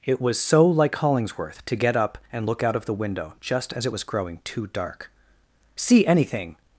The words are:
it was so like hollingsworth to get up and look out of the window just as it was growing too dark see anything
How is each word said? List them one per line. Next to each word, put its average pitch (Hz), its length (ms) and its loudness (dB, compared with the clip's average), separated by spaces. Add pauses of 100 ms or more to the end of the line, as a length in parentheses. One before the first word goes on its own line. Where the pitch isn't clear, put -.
it 131 160 -2
was 123 200 0
so 160 260 6
like 156 300 2
hollingsworth 113 680 -2
to - 100 -2
get 120 200 0
up 110 220 0 (160)
and 113 140 -4
look 113 180 -2
out 113 120 0
of 113 100 -4
the 117 80 -4
window 98 480 -6
just - 320 -4
as 120 120 -6
it 123 80 -2
was 107 120 -8
growing 87 420 -6
too 107 220 -8
dark - 440 -8 (640)
see 240 300 4
anything 120 500 0 (220)